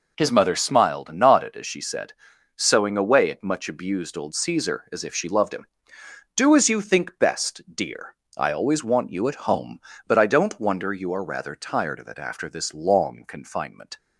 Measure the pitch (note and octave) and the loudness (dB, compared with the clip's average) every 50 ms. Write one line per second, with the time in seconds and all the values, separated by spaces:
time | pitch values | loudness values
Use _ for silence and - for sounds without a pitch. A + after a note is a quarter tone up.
0 | _ _ _ - D#3 C3 B2 G#2+ F#2+ F2+ E2+ - - - C#3 A#2+ G#2 E2 C#2+ C#2+ | _ _ _ 0 0 4 6 4 4 4 2 -2 -2 2 4 4 4 4 2 -6
1 | C#2 - D#2+ F2 A#2 C3+ A#2+ F2 D2 - - - - - - D2 - - - A1 | -10 -12 -2 4 8 8 8 6 4 -4 -12 -12 -12 -12 -12 -10 -10 -8 -8 -8
2 | G1+ - - _ _ - _ _ _ _ _ - - - B2+ A2+ G#2 G#2 G2+ G2+ | -10 -12 -16 _ _ -20 _ _ _ _ _ -2 0 4 4 4 2 2 0 0
3 | G2 G#2 C3 C#3 G2 D#2+ C#2+ _ - F#2+ F#2+ F2 - - D#2+ D2 F2 F#2+ G2 F#2 | 2 4 4 4 4 4 -2 _ -4 -4 -4 -4 -4 -12 -10 -8 -6 -4 -4 -4
4 | E2+ - - D#2 D2 D2+ D#2 - - - E3+ D#3 B2 F2+ C#2+ - - _ - F2 | -4 -8 -8 -10 -10 -8 -8 -6 -4 -2 -2 -2 -2 -2 -6 -6 -8 _ -12 -10
5 | E2 D2+ - - - E2+ F#2 G#2 G2+ - - - - _ _ _ _ _ - - | -10 -8 -8 -8 -6 -2 0 0 0 0 -4 -14 -14 _ _ _ _ _ -20 -20
6 | - - - - _ _ _ - B3+ D4 D#4 C#4+ - - A3 G#3+ G3 - F#3+ F#3 | -20 -20 -20 -20 _ _ _ 2 4 6 6 6 6 2 0 -2 0 2 0 0
7 | E3+ - _ _ B2 D#2+ C2+ - - - - - - - E2 - F#2 C#2+ - - | 0 -2 _ _ 0 0 2 -2 -6 -8 -8 -12 -20 -16 -8 -6 -6 -6 -6 -12
8 | - - _ _ _ _ _ - C#2+ D2 D2 D#2 G2+ C3+ D#3 D3+ A#2+ A2 B2 B2 | -14 -16 _ _ _ _ _ -4 -2 -2 -2 -2 0 0 0 -2 0 0 0 0
9 | - - - F2 G#2+ C3+ - - - - G2 D#2 B1 A#1 A#1 - _ - - - | 0 -2 -6 -4 -4 -4 -4 -4 0 0 0 0 -2 -12 -16 -18 _ -20 -20 -20
10 | _ _ - A2+ A2 G#2 B2+ D3 F#3+ G#3+ - - A2 G#2 F#2+ F#2 F#2 G2 G2+ F#2 | _ _ 4 4 4 6 4 2 2 2 -4 -4 -2 -2 -2 -2 -4 -6 -6 -6
11 | F#2+ F2 F2+ F#2+ F#2+ D#2 C#2 C2 B1+ C#2+ D2+ _ - - - B2 F#2+ D2+ C2+ B1 | -6 -6 -4 -4 -6 -6 -8 -8 -8 -10 -12 _ -10 -4 -4 -2 -2 -2 -6 -8
12 | B1 A1+ A1 - D2 B1 - - - D#2 - D#2+ - - - D#2 D#2+ F#2 G2+ F#2+ | -12 -16 -14 -12 -10 -12 -10 -10 -12 -12 -10 -10 -10 -10 -10 -4 2 2 4 4
13 | D#2+ C2+ A#1+ A#1 A#1 - - D2+ C2 - - F#2 D2+ B1+ G1+ G1+ - _ - _ | 2 -2 -8 -14 -18 -16 -16 -16 -16 -10 -8 -8 -8 -8 -12 -20 -20 _ -20 _
14 | _ _ _ | _ _ _